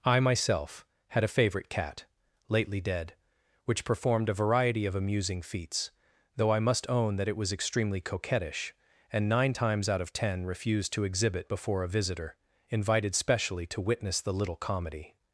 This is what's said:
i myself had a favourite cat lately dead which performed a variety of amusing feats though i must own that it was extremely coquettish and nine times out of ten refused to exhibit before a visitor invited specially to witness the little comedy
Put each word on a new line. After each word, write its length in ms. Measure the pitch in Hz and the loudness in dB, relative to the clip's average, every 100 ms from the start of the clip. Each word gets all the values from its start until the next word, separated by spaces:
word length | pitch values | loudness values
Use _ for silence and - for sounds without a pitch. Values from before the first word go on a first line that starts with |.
i 160 | 127 127 | 4 4
myself 640 | 131 123 - 90 73 - - _ _ | 4 2 2 0 -2 -12 -20 _ _
had 140 | 117 | 0
a 80 | 110 | 2
favourite 380 | - 110 98 - | 4 2 2 -4
cat 360 | - 76 - - _ _ _ _ | -4 -4 -8 -20 _ _ _ _
lately 320 | 110 101 98 | 0 0 -4
dead 320 | 95 90 82 - _ _ _ _ | -2 -4 -6 -14 _ _ _ _
which 200 | - 113 | -4 -2
performed 440 | - 113 127 113 110 | 0 0 2 2 2
a 140 | 98 | 2
variety 440 | 107 120 123 113 101 | 4 4 4 2 0
of 80 | |
amusing 480 | 98 98 104 95 90 | 0 0 0 0 -4
feats 480 | - 95 85 - - _ _ _ _ | -6 -8 -6 -6 -6 _ _ _ _
though 140 | - 110 | 0 2
i 100 | 110 | 4
must 300 | 113 123 - | 2 0 0
own 280 | 123 110 98 | 0 2 0
that 100 | 98 | -2
it 100 | 104 | 0
was 160 | 98 | -2
extremely 480 | 101 - 123 107 98 | -2 -2 0 0 -2
coquettish 720 | - 95 - 123 82 - - _ _ _ _ | -4 -6 -2 -2 -2 -8 -10 _ _ _ _
and 160 | 107 104 | 0 2
nine 240 | 117 135 | 2 2
times 380 | 120 117 104 101 | 2 0 2 0
out 100 | 95 | -2
of 140 | 87 | -2
ten 320 | - 110 92 90 | -2 -2 -2 -4
refused 480 | 90 113 107 95 | -4 0 0 0
to 100 | - | -2
exhibit 480 | 98 92 110 92 - | -2 0 0 0 -4
before 340 | 98 - 95 | -6 -2 -2
a 60 | 90 | 0
visitor 460 | 107 95 85 80 - _ _ _ | 0 -2 -4 -8 -12 _ _ _
invited 460 | 113 101 110 104 | -2 2 2 2
specially 500 | - - 123 - 90 85 | -2 2 2 2 -4 -6
to 120 | - | -4
witness 400 | 95 120 101 - | -2 -2 -2 -2
the 140 | - | -2
little 240 | 95 98 80 | -2 -2 -4
comedy 580 | - 95 85 76 - _ _ | -4 -4 -4 -8 -14 _ _